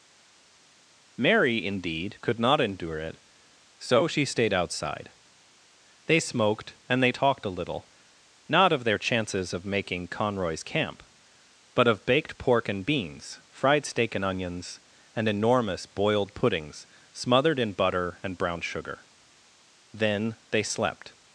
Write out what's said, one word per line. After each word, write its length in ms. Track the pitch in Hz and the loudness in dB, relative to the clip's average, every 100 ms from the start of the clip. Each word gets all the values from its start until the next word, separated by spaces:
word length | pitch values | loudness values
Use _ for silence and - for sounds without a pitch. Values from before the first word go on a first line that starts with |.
| _ _ _ _ _ _ _ _ _ _ _ - | _ _ _ _ _ _ _ _ _ _ _ 0
Mary, 480 | 127 220 147 113 | 4 6 4 2
indeed, 520 | 98 98 87 80 95 - | -2 -4 -4 -4 -6 -4
could 180 | - 113 | -4 0
not 220 | 117 151 | 2 4
endure 380 | 117 95 82 78 | 2 -2 -6 -6
it, 200 | 80 - _ _ _ _ _ _ | -8 -12 _ _ _ _ _ _
so 280 | - 123 165 | 2 4 4
she 180 | - | 0
stayed 280 | 139 - 110 | 0 2 2
outside. 580 | 95 85 - 76 - - - _ _ _ _ _ _ _ _ - | 2 0 -4 -6 -8 -14 -20 _ _ _ _ _ _ _ _ 2
They 120 | 160 | 2
smoked 560 | - 123 107 110 - - - | 2 0 2 0 -6 -20 -2
and 140 | 127 | 2
they 80 | 127 | 2
talked 360 | - 139 131 | 4 0 0
a 100 | 104 | -4
little, 340 | 90 85 76 - _ _ _ _ _ - | -6 -6 -8 -10 _ _ _ _ _ 0
not 260 | 156 185 | 4 4
of 120 | 151 | 2
their 140 | 117 101 | 0 0
chances 540 | - 120 107 98 90 | 2 0 0 -4 -4
of 120 | 92 | -6
making 440 | 98 101 - 87 87 | -2 -4 -2 -6 -6
Conroy's 540 | - 107 98 87 78 | -4 -4 -2 -4 -4
Camp, 400 | - 160 101 - - _ _ _ _ _ _ | -6 -4 -4 -8 -20 _ _ _ _ _ _
but 120 | - 120 | 2 4
of 180 | 104 | 2
baked 320 | - 135 - - | 2 0 0 -4
pork 320 | - 117 - | 2 2 2
and 160 | 98 | -4
beans, 560 | 95 151 82 71 - - _ | -2 -2 -4 -12 -18 -20 _
fried 360 | - 135 147 | -2 2 2
steak 300 | 143 - 117 | 0 -2 -2
and 100 | 101 | 0
onions, 540 | 98 95 90 90 87 - _ _ _ | -2 -2 -4 -8 -12 -16 _ _ _
and 120 | - 110 | -4 -2
enormous 600 | 104 110 123 107 85 - | 2 2 2 0 -6 -8
boiled 460 | - 104 104 101 | -2 2 2 -2
puddings 520 | - 123 90 76 - - - - | 0 0 0 -6 -16 -20 -20 -20
smothered 460 | - 123 123 151 139 | -10 2 4 4 0
in 140 | 110 | -2
butter 460 | 92 92 90 90 - | 0 0 0 -4 -6
and 140 | 98 90 | -10 -4
brown 240 | 90 85 | -4 -4
sugar. 440 | - 82 73 71 - _ _ _ _ _ _ _ _ | -6 -8 -10 -14 -18 _ _ _ _ _ _ _ _
Then 440 | 104 107 101 113 113 _ | 0 0 2 -2 -6 _
they 120 | 110 | -2
slept 500 | 104 - 101 - - - _ | 0 -2 -2 -4 -18 -20 _